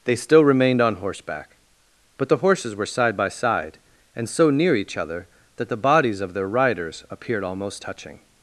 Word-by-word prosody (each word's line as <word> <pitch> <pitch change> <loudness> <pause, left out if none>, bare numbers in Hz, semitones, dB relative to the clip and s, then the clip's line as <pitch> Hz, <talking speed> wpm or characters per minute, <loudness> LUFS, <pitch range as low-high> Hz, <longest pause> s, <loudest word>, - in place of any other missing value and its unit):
They 120 - +1
still 155 +7 +6
remained 130 -3 +4
on 115 -3 +2
horseback; 90 - -10 0.6
but 135 - -4
the 155 - +4
horses 175 - 0
were 105 0 -4
side 120 0 0
by - - -1
side, - - -3 0.4
and 115 -2 -7
so 155 +7 +4
near 155 +6 +3
each 100 - -5
other, - - -7 0.3
that - - -7
the 120 - -4
bodies 120 -5 +2
of 95 -2 -7
their 95 -1 -4
riders 110 -8 -1
appeared 110 -5 -6
almost 95 +1 -8
touching. - - -14
120 Hz, 185 wpm, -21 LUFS, 100-135 Hz, 0.6 s, still